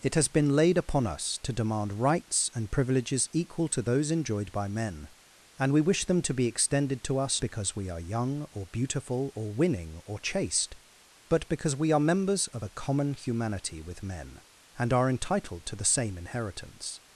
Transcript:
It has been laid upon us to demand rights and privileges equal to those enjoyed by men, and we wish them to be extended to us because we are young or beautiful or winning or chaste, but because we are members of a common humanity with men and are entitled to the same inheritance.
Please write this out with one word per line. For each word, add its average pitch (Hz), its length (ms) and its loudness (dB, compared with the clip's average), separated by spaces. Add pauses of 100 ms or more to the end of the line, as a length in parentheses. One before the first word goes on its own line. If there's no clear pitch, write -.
It - 140 -2
has 160 120 6
been 147 280 4
laid 165 240 6
upon 135 260 2
us - 320 -4
to - 160 -4
demand 107 400 0
rights - 600 2
and 110 160 -2
privileges 131 640 2
equal 165 340 0
to 131 160 -2
those 135 260 2
enjoyed 113 420 -2
by 101 160 -2
men, 101 420 -4 (500)
and 135 120 2
we 151 100 6
wish 180 240 2
them 180 180 2
to 143 100 -2
be 123 140 2
extended 139 560 0
to 131 160 0
us 135 240 0
because 110 360 -4
we 98 120 -4
are 85 140 -6
young 123 500 -2
or 98 140 -8
beautiful 131 680 -2
or 107 180 -6
winning 92 540 0
or 104 120 -6
chaste, - 580 -2 (520)
but 165 200 2
because 151 280 0
we 156 140 2
are 151 80 6
members 185 480 2
of - 180 -8
a 104 60 -6
common 143 440 0
humanity 113 680 -4
with 85 220 -10
men 76 380 -10 (380)
and 123 140 2
are 127 160 4
entitled 127 560 -2
to - 100 -6
the 101 160 0
same 107 260 0
inheritance. - 840 -8 (140)